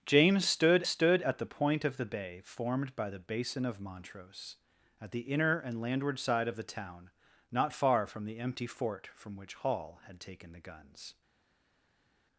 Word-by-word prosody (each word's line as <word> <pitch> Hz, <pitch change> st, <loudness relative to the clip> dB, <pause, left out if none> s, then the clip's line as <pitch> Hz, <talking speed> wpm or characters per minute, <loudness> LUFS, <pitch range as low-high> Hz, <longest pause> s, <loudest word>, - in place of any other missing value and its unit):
James 175 Hz, +7 st, +7 dB
stood 175 Hz, +1 st, +6 dB
stood 175 Hz, +2 st, +4 dB
at -, -, -1 dB
the -, -, -4 dB
point 150 Hz, 0 st, 0 dB
of 150 Hz, -, -1 dB
the 125 Hz, -, -3 dB
bay 95 Hz, -3 st, -8 dB
formed 130 Hz, +3 st, -4 dB
by 100 Hz, -, -4 dB
the 100 Hz, -1 st, -11 dB
Basin 120 Hz, +6 st, -4 dB
of 115 Hz, -5 st, -5 dB
Montrose, 95 Hz, 0 st, -13 dB, 0.5 s
at -, -, -13 dB
the 120 Hz, -, -4 dB
inner 155 Hz, +6 st, +2 dB
and 120 Hz, -5 st, -7 dB
landward 135 Hz, +3 st, -2 dB
side 115 Hz, -3 st, 0 dB
of 115 Hz, -, -3 dB
the 110 Hz, -, -8 dB
town, 90 Hz, -4 st, -11 dB, 0.4 s
not -, -, +1 dB
far -, -, +3 dB
from 105 Hz, -1 st, -10 dB
the 110 Hz, +2 st, -9 dB
empty 125 Hz, 0 st, -5 dB
fort 115 Hz, -5 st, -6 dB
from 105 Hz, -3 st, -14 dB
which 100 Hz, -1 st, -14 dB
Hall -, -, -4 dB
had 90 Hz, -2 st, -19 dB
taken 90 Hz, -3 st, -15 dB
the 85 Hz, -, -18 dB
guns. 80 Hz, -5 st, -16 dB
115 Hz, 180 wpm, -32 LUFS, 95-140 Hz, 0.5 s, James